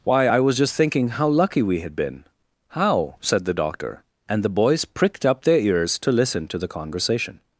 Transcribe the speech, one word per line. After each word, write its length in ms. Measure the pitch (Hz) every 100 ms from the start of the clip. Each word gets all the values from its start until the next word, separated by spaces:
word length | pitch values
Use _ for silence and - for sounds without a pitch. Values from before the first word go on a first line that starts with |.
"Why, 240 | - 131
I 140 | 127 120
was 180 | 135 127
just 180 | 139
thinking 340 | - 156 143 120
how 180 | 117 151
lucky 360 | 151 190 -
we 180 | 101 87
had 140 | 85
been." 300 | 76 71 65 - _ _ _ _
"How?" 480 | 160 202 117 76 -
said 240 | - 104
the 80 | 92
doctor, 500 | 85 78 - 57 52 _ _ -
and 160 | 107
the 60 | 104
boys 340 | 95 117 160
pricked 400 | - - 196 -
up 200 | 131 131
their 160 | - 160
ears 380 | 104 87 85 -
to 120 | -
listen 360 | 117 123 87 80
to 100 | 87
the 100 | 87
conversation. 720 | 85 78 87 - 117 - - _